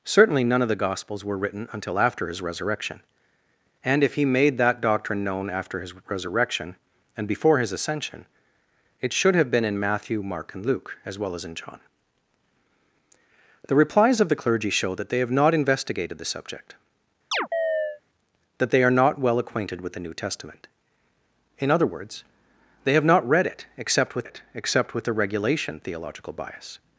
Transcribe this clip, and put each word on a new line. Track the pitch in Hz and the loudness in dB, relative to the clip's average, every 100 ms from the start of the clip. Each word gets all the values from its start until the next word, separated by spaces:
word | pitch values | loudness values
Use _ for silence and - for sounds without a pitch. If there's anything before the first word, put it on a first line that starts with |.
Certainly | - - 214 143 | 2 6 6 6
none | 120 127 | 2 2
of | 120 | 2
the | |
gospels | 101 98 95 - 107 | 0 0 -2 -6 -8
were | 101 101 | -4 -2
written | 98 101 117 | -4 -6 -10
until | 107 101 95 | -8 -4 2
after | 120 - 85 | 0 0 -6
his | 85 | -4
resurrection; | 87 85 90 107 - - _ _ _ _ _ _ _ _ | -6 -4 -4 -4 -6 -12 _ _ _ _ _ _ _ _
and | 127 139 | 0 2
if | 143 | 2
he | - | 2
made | 139 127 143 127 | 2 4 2 4
that | 120 120 | 2 2
doctrine | 117 107 - 101 | 0 0 0 -2
known | 98 95 98 | -2 -4 -4
after | 92 92 92 | -6 -6 -8
his | 90 90 - | -8 -14 -8
resurrection, | 98 90 104 120 - 85 - _ _ _ | -6 -2 0 0 -2 -8 -14 _ _ _
and | - 104 | -8 -4
before | 110 160 143 | 2 4 4
his | 110 | 0
ascension, | 92 - 151 - 80 87 _ _ _ _ _ _ _ | -4 -6 -6 -8 -12 -20 _ _ _ _ _ _ _
it | 127 | -4
should | - 190 | 2 4
have | 180 127 | 4 4
been | 120 | 2
in | 110 101 | 2 0
Matthew, | 101 104 - 110 | 0 -2 -2 -4
Mark, | 98 85 - | -4 -6 -8
and | 92 | -6
Luke, | 110 110 - - | -4 -4 -6 -14
as | - 98 | -12 -6
well | 98 | -6
as | 87 | -6
in | 85 | -8
John. | 80 - - _ _ _ _ _ _ _ _ _ _ _ _ _ _ _ _ _ _ - | -12 -14 -18 _ _ _ _ _ _ _ _ _ _ _ _ _ _ _ _ _ _ 2
The | |
replies | 139 151 208 233 226 | 4 6 6 6 6
of | 180 | 2
the | |
clergy | - 120 113 110 | 2 2 2 2
show | - 98 | 0 -2
that | 92 101 | -4 -2
they | 123 | -2
have | 120 | 0
not | 131 147 | 4 4
investigated | 165 135 131 - 107 85 78 | 4 2 0 -2 -4 -6 -6
the | |
subject; | - 82 - - _ - _ _ _ _ _ - - 659 640 622 622 605 _ _ _ _ _ _ | -8 -8 -12 -16 _ -20 _ _ _ _ _ -6 -4 -2 0 -2 -4 -8 _ _ _ _ _ _
that | 123 | 2
they | 131 | 4
are | 127 | 4
not | 127 135 147 | 4 4 2
well | 127 120 | 0 0
acquainted | 120 113 98 90 | -2 -6 -6 -8
with | 90 | -8
the | - | -8
New | 85 | -10
Testament. | 80 95 - 80 - - _ _ _ _ _ _ _ _ _ | -8 -8 -8 -12 -18 -20 _ _ _ _ _ _ _ _ _
In | 139 | 0
other | 165 135 | 2 2
words, | 82 101 - _ _ _ _ _ _ | -2 -12 -16 _ _ _ _ _ _
they | - | 0
have | 151 151 | 2 4
not | 175 120 | 4 4
read | 160 175 | 2 0
it | - - - | -6 -18 -12
except | 120 - 127 | -2 0 0
with | 123 | -4
it | - - - | -8 -18 -16
except | 120 - 131 120 | -10 -2 0 0
with | 120 | -4
the | 120 | -2
regulation | 107 101 104 107 156 - 78 | 0 0 0 -2 -2 -4 -8
theological | - 82 80 - - | -10 -8 -10 -12 -12
bias. | 80 69 - - - _ | -10 -10 -12 -18 -20 _